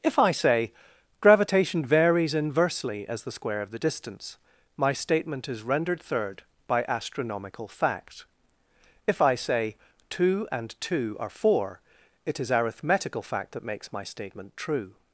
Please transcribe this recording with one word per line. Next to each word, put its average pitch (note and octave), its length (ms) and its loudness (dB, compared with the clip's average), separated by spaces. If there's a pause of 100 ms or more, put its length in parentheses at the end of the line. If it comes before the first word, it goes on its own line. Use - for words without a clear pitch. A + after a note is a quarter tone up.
If - 140 2
I G#3+ 140 6
say, A#2 400 2 (480)
"Gravitation G3 680 6
varies D#3+ 480 4
inversely D3+ 720 -2
as A2+ 140 -6
the - 100 -10
square G#2 300 -4
of G2+ 80 -6
the A2 80 -10
distance," - 580 -6 (400)
my C#3 180 2
statement D#3 540 -4
is A#2 140 -8
rendered D#3 400 -2
third G#2+ 400 -4 (260)
by A#2+ 200 2
astronomical A2 800 -6
fact. - 580 -4 (800)
If - 160 0
I C3+ 140 6
say, A2+ 400 -2 (340)
"Two F#3 420 0
and A#2 280 -6
two A#2+ 400 -2
are G#2+ 100 -6
four," G#2+ 520 0 (440)
it D#3 140 -4
is A#2+ 120 -4
arithmetical A#2+ 720 0
fact G2+ 300 -6
that A2+ 120 -10
makes G#2+ 280 -8
my G2+ 140 -8
statement G2 500 -12
true. A2 400 -6 (180)